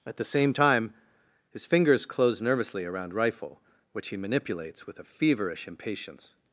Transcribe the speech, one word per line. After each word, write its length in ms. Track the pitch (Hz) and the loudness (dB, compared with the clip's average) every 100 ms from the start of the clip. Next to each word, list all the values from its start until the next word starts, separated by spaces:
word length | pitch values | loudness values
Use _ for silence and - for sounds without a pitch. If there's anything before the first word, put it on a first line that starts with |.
At 120 | - - | -14 -6
the 60 | |
same 300 | 120 143 139 | -2 2 2
time, 400 | 131 143 123 110 - _ _ _ _ _ | 4 4 4 0 -10 _ _ _ _ _
his 140 | - | -16
fingers 400 | - 175 160 123 | 0 4 6 4
close 360 | - - 123 98 | 2 2 2 2
nervously 440 | 117 131 110 101 | 0 0 -2 -4
around 280 | 87 92 90 | -4 -6 -6
rifle, 480 | 98 113 - - 67 _ _ _ | 0 0 -2 -14 -14 _ _ _
which 160 | 104 - | -10 -8
he 80 | 101 | -8
manipulates 720 | 98 135 - 87 80 - - | -2 -2 -2 -6 -8 -12 -16
with 120 | - | -16
a 40 | |
feverish 640 | - _ 156 120 95 80 - | -20 _ 0 2 -2 -6 -12
impatience. 680 | 85 117 98 - 67 - _ _ | -10 -8 -8 -12 -16 -20 _ _